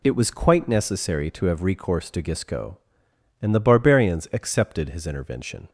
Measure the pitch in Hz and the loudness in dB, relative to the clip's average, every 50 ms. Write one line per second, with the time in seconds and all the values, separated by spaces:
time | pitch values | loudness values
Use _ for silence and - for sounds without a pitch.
0 | - 135 - - 117 - - - - 170 170 175 - - 117 107 - - 101 92 | 2 0 2 2 0 0 -2 2 4 4 4 4 2 0 0 0 0 -2 -6 -4
1 | - - 85 73 73 82 - - 98 90 85 78 87 92 95 - - - 90 82 | -2 -2 -2 -2 -2 -4 -4 -2 0 0 0 0 0 -2 -2 -2 -2 -2 -2 -2
2 | - - - 87 76 80 80 - - - - 62 53 55 - _ _ _ _ _ | -2 -6 -8 -6 -4 -4 -6 -6 -6 -8 -8 -8 -8 -10 -14 _ _ _ _ _
3 | _ _ _ _ _ _ _ _ - 107 107 110 107 123 120 117 117 147 143 135 | _ _ _ _ _ _ _ _ -2 0 0 2 4 6 4 6 6 6 6 6
4 | 117 95 85 82 - - - 76 - - - - 107 - - 82 76 65 69 82 | 4 2 0 -2 -4 -6 -8 -8 -6 -2 0 0 -2 0 -2 -6 -6 -4 -6 -8
5 | 78 80 71 69 64 - 62 64 - - - - - - | -8 -6 -8 -8 -8 -8 -10 -10 -10 -12 -14 -14 -16 -18